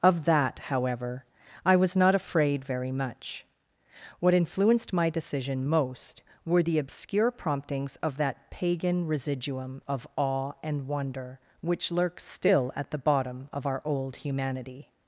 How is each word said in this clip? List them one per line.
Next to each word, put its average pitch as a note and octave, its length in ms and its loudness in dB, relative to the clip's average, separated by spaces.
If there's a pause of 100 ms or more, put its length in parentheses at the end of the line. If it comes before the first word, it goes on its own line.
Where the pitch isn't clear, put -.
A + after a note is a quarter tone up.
Of F3 220 4
that, D3 340 4 (100)
however, B2 560 -2 (380)
I F#3 120 6
was F3+ 200 4
not F#3 200 6
afraid D3 500 2
very B2+ 260 -4
much. - 540 -6 (760)
What F3+ 140 4
influenced G3 600 2
my E3+ 180 2
decision C3+ 580 -2
most C#3+ 560 -2 (220)
were F3 180 4
the D#3 160 2
obscure G3+ 520 -2
promptings C#3 680 -4
of C#3+ 180 -4
that C#3+ 340 -4
pagan F3 580 0
residuum C3+ 840 -4
of C3+ 260 -4
awe C3+ 380 0 (100)
and D3 240 -4
wonder C3+ 520 -6 (220)
which E3+ 300 -2
lurks F3 340 0
still C#3 520 2
at C#3+ 140 -6
the D3+ 60 -4
bottom C3 540 0
of C#3 160 -4
our C3+ 160 -2
old C3+ 340 -4
humanity. C3+ 720 -4 (180)